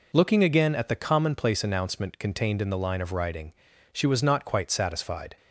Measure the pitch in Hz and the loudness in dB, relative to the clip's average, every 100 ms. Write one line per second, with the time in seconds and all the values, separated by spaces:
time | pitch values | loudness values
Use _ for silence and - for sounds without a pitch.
0 | _ 147 185 214 180 151 156 143 - - | _ 2 4 4 4 4 2 0 -2 -4
1 | - 156 160 143 120 107 104 95 95 - | 2 2 2 0 0 0 0 -2 -2 -4
2 | 95 - 104 92 110 104 101 95 92 92 | -8 -4 -6 -2 -2 0 -2 -2 -2 -4
3 | 87 92 87 82 78 _ _ _ _ - | -4 -4 -4 -6 -12 _ _ _ _ -2
4 | 143 127 143 143 - 104 87 - 92 85 | 0 2 2 0 0 -4 -2 -2 -2 -4
5 | - 85 80 - _ | -8 -8 -10 -18 _